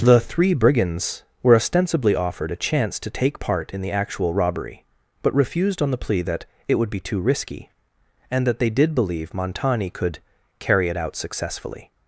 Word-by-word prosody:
The 120 0 +9
"Three 175 +10 +1
Brigands" 115 -9 +2 0.2
were 125 -1 +9
ostensibly 145 - +3
offered 90 0 -3
a - - -4
chance - - -1
to - - -7
take - - -1
part - - -3
in 95 - -5
the 95 - -4
actual 100 -4 -1
robbery, 90 -2 -2 0.4
but - - +1
refused 175 +6 +1
on 140 - +1
the 130 - 0
plea 100 -7 -1
that 85 -1 -4 0.2
it - - +4
would 115 -2 0
be 100 -2 -5
too 95 +2 -4
risky, 90 - -2 0.6
and 130 0 0
that 120 0 0
they 115 -2 +2
did 150 +7 +3
believe 90 -9 -2
Montani 95 +2 -2
could 85 -4 -4 0.4
carry 90 -2 +3
it 85 - -4
out 80 -2 -5
successfully. - - -7
110 Hz, 185 wpm, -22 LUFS, 90-130 Hz, 0.6 s, The